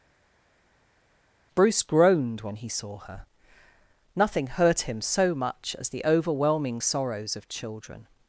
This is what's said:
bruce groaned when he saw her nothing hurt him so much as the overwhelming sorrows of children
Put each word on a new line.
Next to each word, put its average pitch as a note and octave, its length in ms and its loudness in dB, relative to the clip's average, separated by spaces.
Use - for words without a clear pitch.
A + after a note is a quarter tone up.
bruce G#3 260 4
groaned D3+ 600 4
when A2 140 -8
he A2+ 120 -12
saw G2+ 320 -8
her F#2 240 -14
nothing F3+ 320 0
hurt E3+ 340 2
him A2 200 -6
so F3+ 340 0
much - 440 -6
as - 100 -10
the - 160 -8
overwhelming D3+ 760 2
sorrows A#2 560 -4
of G#2 120 -14
children A2 580 -12